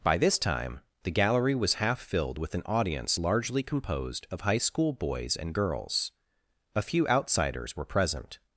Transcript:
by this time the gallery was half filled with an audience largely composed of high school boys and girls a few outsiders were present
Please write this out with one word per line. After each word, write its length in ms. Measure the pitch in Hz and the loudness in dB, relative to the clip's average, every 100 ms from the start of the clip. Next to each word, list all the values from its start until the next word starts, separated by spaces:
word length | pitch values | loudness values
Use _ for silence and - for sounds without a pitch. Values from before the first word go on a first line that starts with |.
by 140 | 82 82 | 4 4
this 220 | 180 - | 4 2
time 400 | 98 64 62 60 _ _ | 0 0 -4 -8 _ _
the 80 | 92 | -2
gallery 420 | 85 101 123 131 | 2 4 4 2
was 220 | 135 101 | 2 0
half 240 | - 110 127 | 0 0 -2
filled 400 | - 90 69 73 | -2 0 0 -2
with 160 | 80 | -4
an 80 | 90 - | -4 0
audience 540 | 110 98 71 55 - | 0 0 -2 -2 0
largely 440 | 85 113 120 131 | 2 0 0 -4
composed 640 | 131 143 - 73 64 60 - | -2 -4 -2 -4 -2 -8 -8
of 120 | 90 | -4
high 160 | 104 113 | 0 0
school 340 | - - 160 | 0 0 0
boys 440 | 135 76 64 62 - | 0 -4 -4 -4 -4
and 180 | 82 | -2
girls 580 | 87 98 65 50 - - _ _ _ _ _ _ - | 0 0 -2 -2 -4 -4 _ _ _ _ _ _ -4
a 60 | |
few 260 | - 170 156 | 0 0 4
outsiders 680 | 127 - - 73 64 60 - | 2 2 0 0 -2 -8 -8
were 80 | |
present 540 | 73 98 87 73 - - _ | -2 2 2 0 -10 -18 _